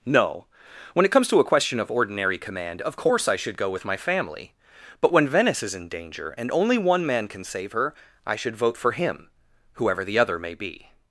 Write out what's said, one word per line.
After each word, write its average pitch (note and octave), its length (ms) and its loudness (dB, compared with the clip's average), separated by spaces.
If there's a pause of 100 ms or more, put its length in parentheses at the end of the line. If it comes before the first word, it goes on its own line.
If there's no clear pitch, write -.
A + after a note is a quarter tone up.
No. G#2+ 400 2 (480)
When F#3+ 120 4
it F#3+ 60 0
comes B3+ 180 6
to G#3 100 6
a C3+ 60 6
question C#3 340 2
of G#2+ 120 -4
ordinary G2+ 460 0
command, F2 440 -10
of - 140 -6
course - 320 2
I G2+ 80 2
should G2+ 220 -8
go G2 120 -2
with F#2+ 160 -6
my G2 120 -2
family; F3 560 -6 (460)
but D#3+ 120 6
when D#3 160 8
Venice F3+ 360 2
is G2 120 -6
in F2 140 -12
danger, E2 480 -10
and A#2 140 -6
only A3 260 2
one F3+ 280 0
man A#2+ 220 -2
can F#2+ 160 -14
save G2 280 -10
her, B2+ 220 -2 (320)
I G#2+ 100 -2
should A2+ 200 -6
vote A#2 220 0
for B2 140 0
him, - 380 -4 (440)
whoever F#2+ 300 -2
the G2+ 160 0
other G2 180 2
may E2+ 160 -8
be." - 380 -14 (180)